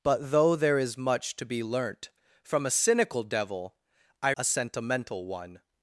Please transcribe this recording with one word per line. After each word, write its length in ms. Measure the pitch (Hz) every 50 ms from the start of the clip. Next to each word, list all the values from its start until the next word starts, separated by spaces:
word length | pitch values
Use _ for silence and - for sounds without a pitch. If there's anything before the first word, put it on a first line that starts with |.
| _
But 280 | 147 135 113 143 135
though 240 | 143 151 156 165 170
there 240 | 151 156 147 143 139
is 180 | 131 120 117
much 380 | 127 127 131 127 120 - - -
to 80 | - 131
be 180 | 113 120 117 113
learnt 460 | 107 117 127 127 110 - _ - - _ _ _ _ _ _ _
from 220 | - - 147 139
a 60 | 131
cynical 520 | - - - 226 233 233 226 - - 123 110
devil, 520 | 107 117 110 - 95 101 92 90 92 _ _ _ _ _ _ _ _ _ _
I 100 | - 139 139
a 80 | - 131
sentimental 840 | - - 135 123 117 - 127 117 117 127 127 117 - 113 92 90
one. 340 | 92 95 90 87 90 87 85 _ _ _ _